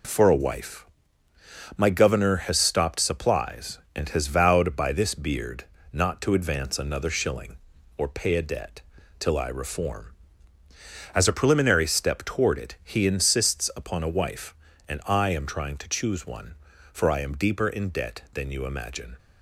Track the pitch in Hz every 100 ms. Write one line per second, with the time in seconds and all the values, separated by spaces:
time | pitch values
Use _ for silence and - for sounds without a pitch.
0 | - - 101 71 67 55 - - - _
1 | _ _ _ _ - - - - 104 90
2 | 107 104 98 92 - 85 - - 82 -
3 | - - 123 90 - - - - _ -
4 | 76 - 71 80 87 90 85 69 69 71
5 | 107 - 73 65 60 60 - - - 73
6 | 90 - - 95 82 71 65 - 69 71
7 | 80 - - 65 - - - - - -
8 | 73 - 95 85 76 65 53 - - -
9 | - - 90 73 62 64 - - 80 53
10 | - - - _ - _ - - - -
11 | - - 92 - 131 151 135 87 80 -
12 | - 67 - - 120 71 60 - - 113
13 | 98 95 - 120 - - - - - 87
14 | 80 87 73 - - - - _ - 73
15 | - 101 98 80 69 - 71 71 - -
16 | 117 90 - 60 57 - - - - -
17 | 82 71 69 71 101 104 107 107 98 73
18 | 58 - - - 69 67 65 67 55 -
19 | 60 62 _ _